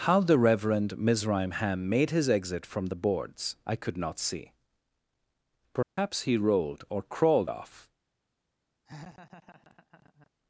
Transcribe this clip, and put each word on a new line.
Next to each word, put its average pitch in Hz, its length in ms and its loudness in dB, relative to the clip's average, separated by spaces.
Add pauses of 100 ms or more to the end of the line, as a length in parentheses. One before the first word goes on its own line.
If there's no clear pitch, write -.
How 185 120 6
the 165 200 4
Reverend 107 580 4
Mizraim 104 540 0
Ham 92 360 -2
made 123 220 2
his 156 180 0
exit 90 380 0
from 95 220 -4
the 90 80 -4
boards 87 600 -4 (100)
I 113 80 -2
could 92 220 -8
not 82 200 -6
see - 360 -8 (1200)
perhaps - 500 -4
he 123 140 2
rolled 98 520 0
or 101 140 -6
crawled 143 480 2
off. - 420 -12 (2500)